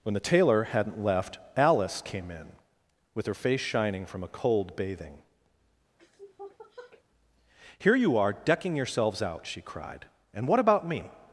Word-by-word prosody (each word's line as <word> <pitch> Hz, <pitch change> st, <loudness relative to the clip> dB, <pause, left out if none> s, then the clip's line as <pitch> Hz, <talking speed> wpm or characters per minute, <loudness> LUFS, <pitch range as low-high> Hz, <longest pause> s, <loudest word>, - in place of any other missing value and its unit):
When 110 Hz, -, -3 dB
the 100 Hz, -, -1 dB
tailor 165 Hz, -, +5 dB
hadn't 110 Hz, -2 st, -3 dB
left, 95 Hz, -2 st, -1 dB, 0.2 s
Alice -, -, +3 dB
came 90 Hz, -3 st, -10 dB
in, 80 Hz, -2 st, -15 dB, 0.6 s
with -, -, -6 dB
her -, -, -1 dB
face 130 Hz, +1 st, -1 dB
shining 105 Hz, -7 st, -2 dB
from 95 Hz, +1 st, -11 dB
a -, -, -9 dB
cold 100 Hz, -2 st, -1 dB
bathing. 85 Hz, -7 st, -8 dB, 2.6 s
"Here -, -, +5 dB
you 245 Hz, -, +3 dB
are 100 Hz, 0 st, +2 dB
decking 165 Hz, -, 0 dB
yourselves 115 Hz, -5 st, -1 dB
out!" 85 Hz, -6 st, -6 dB
she -, -, -8 dB
cried. -, -, -14 dB, 0.3 s
"And 125 Hz, -, -6 dB
what 230 Hz, -, +5 dB
about 210 Hz, -8 st, +4 dB
me?" 160 Hz, -3 st, -6 dB
105 Hz, 150 wpm, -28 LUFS, 95-135 Hz, 2.6 s, tailor